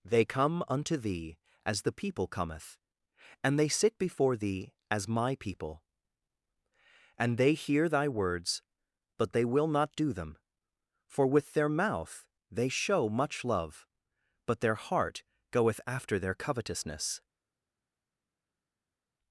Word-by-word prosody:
"They 115 Hz, -1 st, +5 dB
come 145 Hz, +9 st, +1 dB
unto 145 Hz, +5 st, 0 dB
thee 85 Hz, -, -6 dB, 0.3 s
as 105 Hz, -1 st, 0 dB
the -, -, 0 dB
people 195 Hz, -, -4 dB
cometh, 80 Hz, -3 st, -7 dB, 0.7 s
and 140 Hz, +2 st, +4 dB
they 150 Hz, -, +5 dB
sit 215 Hz, +10 st, +4 dB
before 140 Hz, -9 st, +2 dB
thee 100 Hz, -3 st, -5 dB, 0.2 s
as 105 Hz, 0 st, 0 dB
My 115 Hz, +4 st, +1 dB
people, 85 Hz, -8 st, -9 dB, 1.3 s
and 120 Hz, +1 st, +2 dB
they 130 Hz, +4 st, +6 dB
hear 155 Hz, 0 st, +2 dB
thy 145 Hz, -3 st, +3 dB
words, 90 Hz, -8 st, -1 dB, 0.6 s
but -, -, 0 dB
they 115 Hz, -, +4 dB
will 145 Hz, +6 st, +3 dB
not 150 Hz, -1 st, +2 dB
do 150 Hz, -4 st, 0 dB
them; 80 Hz, -4 st, -10 dB, 0.7 s
for 140 Hz, -, +2 dB
with 145 Hz, +2 st, +3 dB
their 150 Hz, -1 st, +3 dB
mouth 150 Hz, -, -1 dB, 0.2 s
they 125 Hz, +3 st, 0 dB
show 140 Hz, -, +2 dB
much 135 Hz, +7 st, -1 dB
love, 85 Hz, -10 st, -2 dB, 0.6 s
but -, -, -1 dB
their -, -, +3 dB
heart -, -, -1 dB, 0.3 s
goeth 115 Hz, -2 st, +3 dB
after 120 Hz, -4 st, -2 dB
their 95 Hz, 0 st, -2 dB
covetousness." -, -, -3 dB
120 Hz, 130 wpm, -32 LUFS, 100-145 Hz, 1.3 s, they